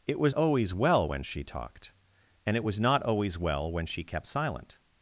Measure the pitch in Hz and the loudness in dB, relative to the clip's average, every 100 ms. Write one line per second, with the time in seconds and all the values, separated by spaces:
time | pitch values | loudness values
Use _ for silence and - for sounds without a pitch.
0 | - 147 147 143 160 139 101 92 143 156 | -6 0 2 4 4 4 2 2 4 6
1 | 80 69 67 76 69 69 58 - - _ | 4 -2 -6 -8 -8 -10 -10 -16 -20 _
2 | _ _ _ _ - 113 110 101 120 139 | _ _ _ _ -2 -2 -2 0 2 2
3 | 120 107 101 85 85 71 80 85 82 - | 2 0 0 -2 -2 -2 -2 -4 -4 -8
4 | 82 87 - 139 151 67 - - _ _ | -6 -8 -4 -4 -4 -6 -14 -20 _ _